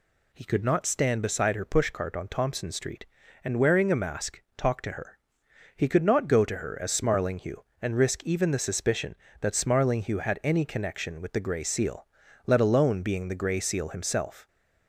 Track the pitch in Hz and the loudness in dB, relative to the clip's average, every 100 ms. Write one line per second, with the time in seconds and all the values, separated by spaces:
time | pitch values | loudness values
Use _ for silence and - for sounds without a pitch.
0 | _ _ _ _ - 107 113 160 - - | _ _ _ _ -4 -2 0 -2 -2 0
1 | 131 117 107 - 107 104 95 156 - - | 0 0 -2 0 0 0 2 2 2 -4
2 | 82 87 92 - 131 - 90 - - - | -6 -6 -6 -2 -2 -4 -8 -8 -10 -12
3 | - _ - - - 120 135 180 196 147 | -16 _ -20 -10 -4 2 4 4 4 0
4 | 90 76 - - _ - 135 123 104 - | -2 -6 -10 -12 _ -2 -2 -2 -8 -10
5 | - _ _ _ _ _ - - 139 170 | -14 _ _ _ _ _ -20 -2 2 4
6 | 165 277 202 117 104 92 73 - 92 - | 4 2 4 4 4 -2 -8 -6 -4 0
7 | 120 101 92 92 - - _ _ 123 117 | 2 2 0 -4 -10 -12 _ _ -4 2
8 | 131 - 165 170 180 135 - - - 113 | 2 2 -2 0 0 0 -2 0 0 -2
9 | - - - - 107 - 123 127 135 120 | -6 -12 -20 -4 -2 0 2 4 4 0
10 | 104 101 110 101 - 165 151 110 98 - | 0 -2 -2 -2 0 0 0 -4 -4 -6
11 | - 80 78 113 95 85 76 - 98 - | -8 -8 -4 -4 -2 -4 -2 0 0 -2
12 | _ _ _ - - 123 110 123 147 98 | _ _ _ -12 2 4 6 6 4 2
13 | 95 95 92 92 95 95 - 95 78 92 | -2 -4 -4 -2 -2 -2 -2 -4 -4 -6
14 | 87 107 - - - _ _ _ | -4 -4 -4 -10 -20 _ _ _